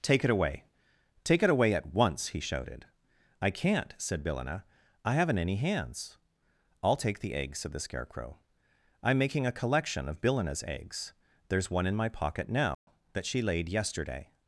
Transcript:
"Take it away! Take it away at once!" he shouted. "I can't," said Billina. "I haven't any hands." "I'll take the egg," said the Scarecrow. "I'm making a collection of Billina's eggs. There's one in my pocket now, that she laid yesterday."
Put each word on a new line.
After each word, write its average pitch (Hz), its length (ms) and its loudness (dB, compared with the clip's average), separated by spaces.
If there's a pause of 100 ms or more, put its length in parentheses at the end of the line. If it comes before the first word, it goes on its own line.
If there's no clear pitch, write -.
"Take 135 220 4
it 131 80 4
away! 82 320 2 (600)
Take 170 200 4
it 202 80 6
away 117 240 6
at 78 180 -4
once!" 95 360 2
he - 100 -4
shouted. - 480 -6 (540)
"I 101 100 2
can't," 180 460 0
said 80 260 -4
Billina. 73 420 -4 (400)
"I 120 100 0
haven't 156 240 2
any 87 180 0
hands." 123 600 -4 (680)
"I'll 107 140 4
take 104 220 -4
the 78 160 -6
egg," 69 220 -4
said - 160 -8
the 76 80 -6
Scarecrow. 60 580 -8 (640)
"I'm 131 160 4
making 135 260 2
a 123 80 0
collection 120 560 -2
of 80 120 -6
Billina's 110 440 0
eggs. - 480 -10 (360)
There's 95 220 0
one 90 160 2
in 98 100 2
my 110 120 0
pocket - 400 -4
now, 113 420 0 (220)
that 95 140 -6
she 127 140 0
laid 85 280 0
yesterday." 73 640 -4 (160)